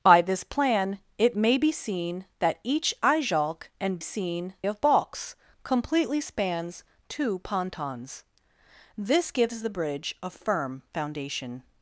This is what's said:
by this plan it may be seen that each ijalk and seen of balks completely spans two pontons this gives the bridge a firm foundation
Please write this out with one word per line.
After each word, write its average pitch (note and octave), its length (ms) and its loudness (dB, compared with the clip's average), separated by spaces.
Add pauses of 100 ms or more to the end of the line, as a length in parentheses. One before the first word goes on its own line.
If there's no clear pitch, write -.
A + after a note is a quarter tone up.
by F3 200 10
this F#3 200 -2
plan G#3 560 0 (200)
it A#3+ 160 4
may A3+ 240 4
be D#4 120 4
seen F3+ 540 -4 (140)
that - 240 2
each D4 400 -2
ijalk G#3+ 680 0 (100)
and F#3+ 200 -2
seen F3+ 540 -6 (120)
of G#3 140 -4
balks - 560 0 (260)
completely C#4 580 0
spans F3 640 -4 (260)
two A3+ 320 -2
pontons D3+ 840 -6 (760)
this B3+ 320 2
gives A#3 320 0
the G#3+ 140 -4
bridge D3 460 -4
a F3+ 80 -6
firm C#3 540 -4 (100)
foundation C#3 680 -6 (180)